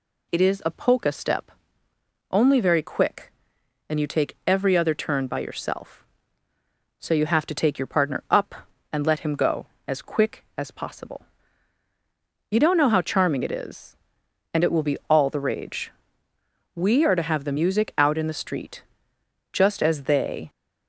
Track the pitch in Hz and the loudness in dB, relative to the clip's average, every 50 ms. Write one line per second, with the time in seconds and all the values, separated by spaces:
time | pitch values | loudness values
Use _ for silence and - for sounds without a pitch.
0 | _ _ _ _ _ _ - 165 185 190 196 196 - - - - - - 247 247 | _ _ _ _ _ _ 0 2 2 2 2 0 -4 -6 -6 -2 2 2 2 2
1 | - 147 - - - - - - _ _ - _ _ _ _ _ _ _ _ _ | 2 -2 -4 -2 -4 -2 -2 -2 _ _ -20 _ _ _ _ _ _ _ _ _
2 | _ _ _ _ _ _ - 202 240 269 277 254 190 180 170 165 151 - - - | _ _ _ _ _ _ 2 4 4 4 4 4 4 2 2 2 0 -4 0 0
3 | 170 - - - - _ _ _ _ _ _ _ _ _ _ _ _ _ 156 151 | 0 0 0 -10 -20 _ _ _ _ _ _ _ _ _ _ _ _ _ -2 -2
4 | 147 143 - 165 147 - - _ _ - 190 196 196 196 185 175 165 160 151 - | -2 0 0 -2 -2 -2 -4 _ _ 0 0 2 2 2 2 2 2 0 -2 -2
5 | - - 147 135 135 127 135 131 - - - - - - - - - - - - | -4 -2 -2 -2 -2 -2 -4 -6 -6 -6 -10 -8 -6 -6 -6 -6 -8 -16 -20 -20
6 | _ _ _ _ _ _ _ _ _ _ _ _ _ _ _ _ _ _ _ _ | _ _ _ _ _ _ _ _ _ _ _ _ _ _ _ _ _ _ _ _
7 | - - 165 151 151 151 165 156 - - 151 - - 151 143 - 135 - - 156 | -4 -2 0 0 2 2 0 0 0 -2 -4 0 -2 -2 0 -2 -8 -2 0 0
8 | 139 139 - - _ _ - 208 - _ - - - _ _ _ _ _ - 147 | 0 0 -2 -10 _ _ 0 0 0 _ -16 -20 -20 _ _ _ _ _ -4 0
9 | 143 156 156 - - 151 147 - 135 - - 113 - _ _ _ _ - 139 - | 2 0 0 0 -2 -4 -2 0 0 0 0 -2 -8 _ _ _ _ -8 -8 -8
10 | - - - - 214 - - - _ _ _ - 143 - _ - - - - - | -8 -4 0 0 0 0 -2 -18 _ _ _ -8 -8 -8 _ -10 -10 -10 -10 -14
11 | - - - - - _ _ _ _ _ _ _ _ _ _ _ _ _ _ _ | -14 -12 -12 -14 -14 _ _ _ _ _ _ _ _ _ _ _ _ _ _ _
12 | _ _ _ _ _ _ _ _ _ _ 202 226 285 339 370 339 302 240 214 190 | _ _ _ _ _ _ _ _ _ _ 2 2 4 4 4 4 4 4 4 2
13 | 170 - - 196 185 175 147 131 120 - - - - - - - - - _ _ | 0 2 0 2 2 2 2 -2 -2 -4 -4 -6 -8 -10 -14 -16 -20 -20 _ _
14 | _ _ _ _ _ _ _ _ _ _ - 165 170 151 156 165 147 147 143 - | _ _ _ _ _ _ _ _ _ _ 0 0 2 2 2 0 0 0 -4 -4
15 | _ _ 156 156 143 139 - 147 139 131 113 - - - - - - - _ _ | _ _ 4 4 4 2 -2 -2 -2 -2 -4 -4 -6 -8 -10 -10 -10 -12 _ _
16 | _ _ _ _ _ _ _ _ _ _ _ _ _ _ _ 170 175 202 226 269 | _ _ _ _ _ _ _ _ _ _ _ _ _ _ _ -2 0 2 2 4
17 | 330 254 185 170 160 160 160 147 139 143 139 147 165 185 190 208 220 - _ - | 4 4 2 0 0 0 -2 -2 -2 -2 -2 0 0 0 0 0 -2 -2 _ 2
18 | 147 147 151 156 156 160 156 - - - 147 - - - - - _ _ _ _ | 2 2 2 0 -2 -4 -4 -6 -8 -8 -8 -8 -8 -10 -16 -20 _ _ _ _
19 | _ _ _ _ _ _ _ _ _ _ - - 190 208 - - - 165 160 147 | _ _ _ _ _ _ _ _ _ _ 0 2 2 2 2 0 0 0 0 0
20 | 135 - 147 139 - - - - 160 151 _ _ _ _ _ _ _ | 0 0 0 2 0 -2 -6 -8 -10 -12 _ _ _ _ _ _ _